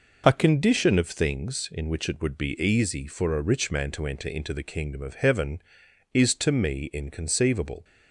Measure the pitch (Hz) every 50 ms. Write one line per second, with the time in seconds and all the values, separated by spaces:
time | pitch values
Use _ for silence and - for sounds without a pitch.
0 | _ _ _ _ - 135 131 - - 160 156 139 156 220 254 - - 156 104 90
1 | 85 - - - 85 71 69 67 69 64 65 - - - - - 80 78 80 78
2 | - - 78 - 82 76 69 - 76 71 - - 82 98 107 117 113 90 - 69
3 | 69 71 - - 92 82 78 76 73 90 127 - - - 80 71 69 71 - -
4 | 78 71 67 64 - - - 76 73 - 76 73 71 - - 82 78 73 67 67
5 | 69 67 - - - 135 131 101 73 69 76 85 _ _ - - _ _ _ _
6 | _ _ _ 127 127 117 - _ - 156 143 131 98 76 67 67 73 73 - 73
7 | 71 71 - - 80 76 - - 123 131 123 101 76 69 62 - - _ _ _
8 | _ _